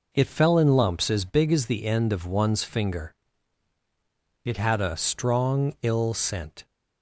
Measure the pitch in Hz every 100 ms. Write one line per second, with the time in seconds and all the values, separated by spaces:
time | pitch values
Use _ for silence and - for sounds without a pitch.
0 | _ - 131 - 160 170 151 131 104 87
1 | - 107 92 147 156 160 120 107 107 113
2 | 113 98 87 95 107 107 - 117 104 87
3 | 80 _ _ _ _ _ _ _ _ _
4 | _ _ _ _ 123 110 110 110 95 82
5 | - - 123 120 127 139 139 - 117 113
6 | 113 110 - 98 80 - - _ _ _